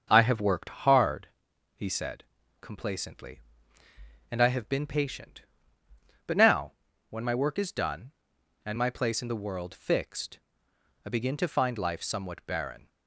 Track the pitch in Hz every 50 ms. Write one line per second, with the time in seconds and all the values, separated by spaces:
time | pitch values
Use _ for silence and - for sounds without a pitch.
0 | _ - 107 113 113 117 123 107 104 101 92 85 - - - - - 135 139 131
1 | 110 76 71 80 - - _ _ _ _ _ _ _ _ _ _ 101 95 - -
2 | - 69 55 - - _ _ _ _ _ _ _ - - - - - 107 98 90
3 | - - 71 - - 64 65 - - - - _ _ _ _ - - - - -
4 | - - - - _ _ 120 117 123 123 127 131 110 _ 139 139 147 - - 147
5 | 143 135 - - - - - - - _ _ _ _ _ _ _ _ _ - -
6 | _ _ _ _ _ - 160 185 220 220 - 76 73 - _ _ _ _ _ _
7 | _ _ - 110 117 123 120 123 139 147 143 - 202 180 - - 90 78 73 78
8 | 107 139 _ _ _ _ _ _ _ _ _ _ _ 107 107 113 123 123 - -
9 | 131 117 113 - 123 117 117 107 101 104 95 90 87 90 - - - - 170 113
10 | - _ - - - - - _ _ _ _ _ _ _ _ _ _ _ _ _
11 | _ 107 110 117 113 131 143 147 180 156 - 143 131 123 123 110 92 85 87 -
12 | - - - 101 98 92 85 - _ - 90 82 76 67 58 60 - _ _ _
13 | _